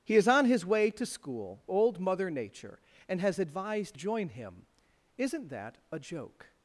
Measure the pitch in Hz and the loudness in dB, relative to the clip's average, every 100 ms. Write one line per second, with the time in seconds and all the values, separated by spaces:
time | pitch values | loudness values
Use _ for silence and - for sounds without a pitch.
0 | - 214 202 269 254 247 175 214 214 - | 6 6 8 6 6 4 4 2 2 0
1 | 240 - 147 120 95 98 - 190 226 175 | -8 -8 -8 -8 -8 -10 -2 2 2 2
2 | 185 185 185 143 104 - 104 - _ _ | -2 0 -2 -4 -6 -10 -18 -18 _ _
3 | - 185 196 180 170 175 202 214 190 135 | -6 0 0 0 -4 -4 -4 -4 -6 -6
4 | 185 226 180 113 104 90 _ _ _ _ | -4 -2 -4 -8 -14 -14 _ _ _ _
5 | _ - 262 330 170 120 107 - _ 160 | _ -4 -4 -4 -8 -10 -10 -14 _ -12
6 | 139 165 113 _ - _ | -10 -12 -12 _ -20 _